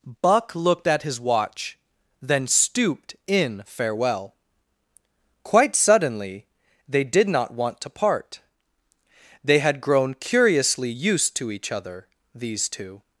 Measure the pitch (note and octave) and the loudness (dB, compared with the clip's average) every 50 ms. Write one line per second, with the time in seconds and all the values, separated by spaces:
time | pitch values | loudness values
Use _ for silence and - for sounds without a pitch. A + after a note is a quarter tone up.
0 | _ C3 A#2+ _ - F3 G3+ A3+ A3 - - E3 E3 F3 F3 E3+ _ E3+ D3+ D3+ | _ -20 -8 _ 2 4 4 4 0 -4 -10 -2 2 2 2 2 _ 0 0 0
1 | - D#3 B2+ A#2+ A#2+ A#2+ A#2+ A2 G#2+ - _ - - - - _ _ _ _ _ | -2 -6 -8 -6 -2 0 0 0 0 -2 _ -12 -14 -14 -14 _ _ _ _ _
2 | _ _ _ _ C3 B2+ D3 C3+ C3 B2 - - - - _ B3 A#3+ F#3 C3+ - | _ _ _ _ -2 0 0 0 2 2 2 2 2 2 _ 0 0 0 -2 -4
3 | _ - - _ _ - G3 G3 D#3+ B2 G#2+ G2 G#2 - - - A#2+ A2 G#2+ A2 | _ -20 -20 _ _ -2 0 0 0 0 -4 -10 -14 -16 -8 -4 -4 -4 -2 -2
4 | B2 B2+ A2+ F#2+ G2 - _ _ _ _ _ _ _ _ _ _ _ _ _ _ | -2 -2 -2 -4 -8 -12 _ _ _ _ _ _ _ _ _ _ _ _ _ _
5 | _ _ _ _ _ _ _ _ _ - - A3 C#4 C#4+ - - - - G#3+ A3 | _ _ _ _ _ _ _ _ _ 4 4 4 4 4 2 2 4 6 6 4
6 | E3+ C3+ A2+ G#2 G2+ F#2+ F#2+ G2+ _ _ _ _ _ _ _ _ _ - C3+ C#3 | 4 -2 -4 -6 -8 -10 -10 -14 _ _ _ _ _ _ _ _ _ -2 0 0
7 | C#3 B2+ C3+ F#3 G3+ G3 E3+ C3 A#2+ - A#2 A#2 A#2+ A#2+ - _ - - _ - | 0 2 2 2 2 4 2 0 -2 -2 -4 -4 -4 -4 -4 _ -16 -16 _ -2
8 | G#3 G#3+ D#3+ G2 - _ - - _ _ _ _ _ _ _ _ _ _ _ _ | 0 0 0 -2 -4 _ -20 -20 _ _ _ _ _ _ _ _ _ _ _ _
9 | _ _ _ _ - - - _ - C3+ D3 D3 C#3+ D#3 C#3 C3+ A#2 C#3+ D3 C3+ | _ _ _ _ -20 -20 -20 _ 2 4 4 4 4 2 -2 0 0 2 2 2
10 | C3 C3 C3 _ - - - B3 B3 A3 F3 C#3+ B2+ - - - B2+ A#2+ A#2 B2 | 2 0 -4 _ -6 -2 2 2 4 4 4 2 0 0 -2 -2 -4 -8 -6 -2
11 | D3+ G#3+ G3+ D3 - - _ - C3 A2+ G#2 F#2+ - - A#2 G2+ F#2 F#2+ F2+ F#2 | -2 0 0 2 0 -2 _ -6 -6 -6 -8 -8 -8 -8 -8 -8 -8 -10 -14 -14
12 | _ _ _ _ _ _ _ A#2+ A#2+ A#2 A2 G2+ - - - - G2+ F#2+ F#2+ G2+ | _ _ _ _ _ _ _ -10 -8 -8 -6 -6 -6 -6 -8 -10 -12 -14 -14 -18
13 | _ _ _ _ | _ _ _ _